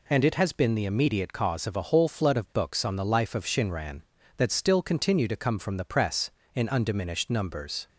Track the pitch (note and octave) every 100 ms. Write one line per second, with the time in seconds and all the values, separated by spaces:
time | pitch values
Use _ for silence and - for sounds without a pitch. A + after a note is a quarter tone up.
0 | _ C#3 C#3+ - F3+ - B2 A2 G2+ G#2
1 | D3 G#2 F2+ - G2+ E2 - F#2+ F2 D#3+
2 | E3 - D3+ B2+ G2+ A2 D#2+ - A2+ G2
3 | G2 A2+ A2+ A2+ - - G#2+ E2 D#2 C#2+
4 | _ _ _ - A#2+ - - F#3+ - E3
5 | - F#3+ A2 G#2+ B2 G#2 - F#2+ F2+ C#3+
6 | F#2 - - _ _ - A#2 C3+ A2 G2+
7 | F2 F2 - A#2 F#2+ D#2+ D2 - -